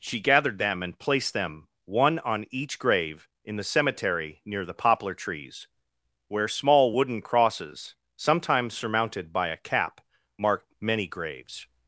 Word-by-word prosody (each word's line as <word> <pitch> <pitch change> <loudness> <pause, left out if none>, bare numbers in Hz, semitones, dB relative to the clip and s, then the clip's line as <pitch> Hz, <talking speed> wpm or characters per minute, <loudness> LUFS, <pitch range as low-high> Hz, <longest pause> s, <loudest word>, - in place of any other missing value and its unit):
She 120 - -4
gathered 140 -2 +5
them 100 -2 0
and 90 -2 -7
placed 135 -4 0
them, 80 -5 -5 0.2
one 140 - +3
on 110 -6 -3
each 135 +2 -6
grave, 80 -2 0 0.2
in 105 - -8
the 100 - -5
cemetery 80 -4 0
near 100 -2 -5
the 90 - -10
poplar - - +2
trees, 70 -4 -9 0.6
where 105 +1 -1
small 135 -1 +5
wooden 125 -4 0
crosses, 115 0 0 0.2
sometimes 125 - +2
surmounted 110 -7 -2
by 90 -2 0
a 80 - -5
cap, - - -1 0.4
marked - - -1
many 110 -1 0
graves. 85 - -10
105 Hz, 145 wpm, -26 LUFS, 90-125 Hz, 0.6 s, gathered